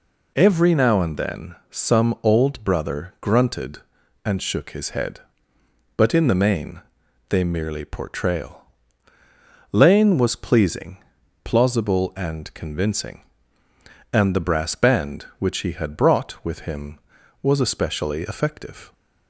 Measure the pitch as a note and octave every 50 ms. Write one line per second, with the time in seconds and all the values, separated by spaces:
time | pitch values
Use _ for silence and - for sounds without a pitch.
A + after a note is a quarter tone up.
0 | _ _ _ _ _ _ _ B2+ D#3+ G#3 F#3 D#3+ E3+ F3 E3+ D3 C3 A#2+ A2 F#2+
1 | F2 E2 D2+ C#2+ C#2+ - - G1+ - F2 F2 - _ _ - - - - A#2+ A2+
2 | A2+ A#2 A#2+ _ - A2 G#2+ A#2 C3 C#3+ C#3 - G#2+ G2 F2+ D#2+ D2+ D#2+ D2 D2
3 | D#2+ F2+ _ _ - G#2 G#2+ B2 B2+ B2 - E2 C2 C2+ D2+ - _ _ _ _
4 | _ _ _ _ _ G#2+ G2 F#2 - - - D#2+ - - - C#2 C#2 - - -
5 | A1+ G1+ - - - _ _ _ _ _ _ _ _ _ _ _ _ _ _ -
6 | A2+ A#2 - E3 E3 C3 F#2+ F#2 G2 G#2+ G2+ D#2 C#2+ - D2 E2 _ _ _ _
7 | _ _ _ _ _ _ - F#2 F2+ F2 E2+ E2 D#2 D#2+ D#2 D2+ D2 _ - -
8 | - - - - - F#2 F2 E2 - - - - _ _ _ _ _ _ _ _
9 | _ _ _ _ _ _ _ _ _ _ _ _ _ _ - G#2 C3 E3+ G3 G#3
10 | A3 G#3 F#3+ C3+ B2 A#2 - _ - - C3 A#2 G2+ E2+ - - - F2 F#2 -
11 | _ _ _ _ _ _ _ _ _ - - A2+ B2 B2+ A#2 A#2 G#2+ G#2+ F#2+ F#2
12 | F#2 - - F#2+ F#2+ E2+ D#2+ D#2 D#2+ - _ - E2+ D#2 D2 D#2 F#2+ G#2+ G2+ -
13 | - A1 G1+ G1+ _ _ _ _ _ _ _ _ _ _ _ _ _ - - -
14 | _ _ - A2+ G2+ G2 F2+ F#2 D#2+ F2+ E2 D#2 D#2 - - _ - B2 C3 F#2
15 | D2+ D2 C#2+ C2+ - - _ _ F#2+ F#2 - - - F#2 D#2 - E2 D2+ D2+ -
16 | A#2+ E3 C#3+ A2+ B2 - - - _ E2+ D#2 - - - D2+ C#2+ D2 D2 D#2 _
17 | _ _ _ _ _ _ _ _ - C#3 C#3+ C#3 C3 - - - - D#2 - -
18 | - D2+ D2 D#2 F2+ G#2+ - - - D#3+ - - - - - - - - _ _
19 | _ _ _ _ _